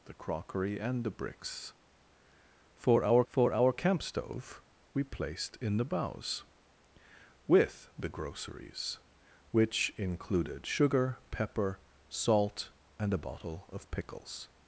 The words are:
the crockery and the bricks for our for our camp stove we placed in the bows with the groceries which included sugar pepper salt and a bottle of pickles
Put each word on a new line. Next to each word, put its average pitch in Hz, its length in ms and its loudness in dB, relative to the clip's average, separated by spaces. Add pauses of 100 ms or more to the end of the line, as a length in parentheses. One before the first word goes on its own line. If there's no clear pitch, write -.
the 82 80 -12
crockery 95 640 -4
and 120 240 -2
the 113 80 -2
bricks - 600 -10 (1080)
for 120 220 6
our 120 280 6
for 123 220 4
our 127 200 6
camp 180 300 0
stove - 640 -8 (320)
we 139 80 2
placed - 540 -6
in 104 200 0
the 120 80 0
bows - 600 -4 (1000)
with - 500 4
the - 120 -4
groceries - 880 -8 (540)
which 113 460 2
included 87 680 0
sugar 131 540 2 (100)
pepper 101 520 -2 (280)
salt - 640 2 (280)
and 101 140 0
a 90 60 0
bottle 80 500 -8
of - 220 -10
pickles - 580 -8 (180)